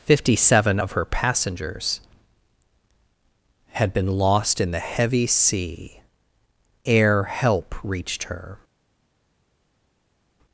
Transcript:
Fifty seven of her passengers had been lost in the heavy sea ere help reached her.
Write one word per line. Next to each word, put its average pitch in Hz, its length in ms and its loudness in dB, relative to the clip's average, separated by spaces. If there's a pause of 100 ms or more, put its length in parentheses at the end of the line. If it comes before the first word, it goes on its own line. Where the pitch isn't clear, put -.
Fifty 139 300 4
seven 104 440 4
of 104 160 -4
her 85 120 -2
passengers - 960 -4 (1700)
had 98 200 0
been 95 140 0
lost 98 540 2
in 90 100 0
the 85 80 -4
heavy 120 480 0
sea - 720 -2 (840)
ere 107 400 4
help - 580 -2
reached 95 420 -6
her. 90 340 -12 (2000)